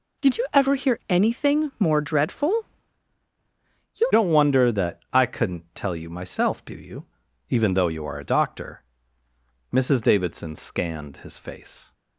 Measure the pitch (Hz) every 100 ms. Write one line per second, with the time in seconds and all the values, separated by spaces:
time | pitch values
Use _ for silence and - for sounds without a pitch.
0 | _ _ 277 330 523 285 262 277 269 -
1 | - 180 214 233 285 294 302 _ 170 151
2 | 147 151 151 - 294 453 - _ _ _
3 | _ _ _ _ _ _ _ _ _ _
4 | 508 233 190 156 147 135 123 104 87 -
5 | _ 131 123 - 104 87 _ - 101 85
6 | 82 87 92 - 233 - - - 82 110
7 | - _ _ _ _ 120 107 92 87 80
8 | 76 73 73 131 151 - - 76 _ _
9 | _ _ _ _ _ _ _ 123 127 131
10 | 117 104 90 - 80 78 - - 87 80
11 | 73 71 80 - - 71 - - - _
12 | _